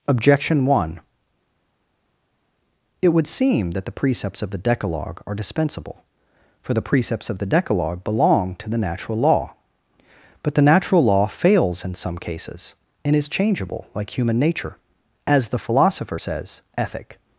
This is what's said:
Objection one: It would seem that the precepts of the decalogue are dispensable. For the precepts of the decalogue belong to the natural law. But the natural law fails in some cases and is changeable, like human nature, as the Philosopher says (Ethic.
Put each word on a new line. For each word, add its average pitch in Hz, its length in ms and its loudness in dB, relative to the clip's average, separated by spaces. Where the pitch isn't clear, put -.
Objection 139 580 4
one: 87 340 0
It 180 80 4
would 160 200 2
seem 156 420 0
that 92 140 -4
the - 80 -8
precepts 117 500 -2
of 98 80 -6
the 95 80 -6
decalogue 87 680 -2
are 104 80 -4
dispensable. - 720 -4
For - 140 -4
the 110 80 2
precepts - 460 0
of 98 100 -4
the 98 80 -2
decalogue 92 560 0
belong 110 540 0
to - 120 -10
the 113 80 -2
natural 104 420 -4
law. 117 360 0
But 147 120 -2
the 143 80 4
natural 160 420 4
law 101 240 4
fails 147 560 2
in 92 100 -6
some 87 240 -4
cases - 560 -8
and 147 100 2
is 147 140 0
changeable, 190 680 -2
like 104 220 -6
human 117 220 2
nature, 151 380 -2
as 139 220 4
the 120 100 -4
Philosopher 123 600 0
says 82 480 -6
(Ethic. - 420 -8